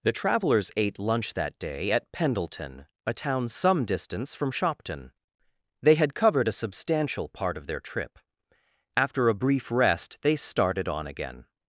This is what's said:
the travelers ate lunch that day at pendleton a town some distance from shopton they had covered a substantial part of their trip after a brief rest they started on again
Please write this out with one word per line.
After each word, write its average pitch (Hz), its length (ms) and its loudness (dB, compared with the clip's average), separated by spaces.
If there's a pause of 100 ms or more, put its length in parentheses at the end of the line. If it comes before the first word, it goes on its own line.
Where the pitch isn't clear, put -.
the 113 80 2
travelers 175 640 2
ate 104 220 0
lunch 110 380 -2
that 76 240 -4
day 80 320 -4
at 113 200 0
pendleton 82 760 -2 (200)
a 117 80 -2
town 131 340 -2
some 180 380 2
distance 95 480 -2
from 135 180 -2
shopton 85 600 -6 (720)
they 147 100 8
had 156 220 2
covered 151 320 4
a 110 40 2
substantial 120 800 -2
part 90 260 -2
of 76 120 -10
their 76 120 -4
trip - 380 -8 (800)
after 127 320 2
a 110 60 4
brief 131 360 0
rest 117 520 2
they 151 160 2
started 92 500 0
on 76 180 -4
again 69 400 -10 (220)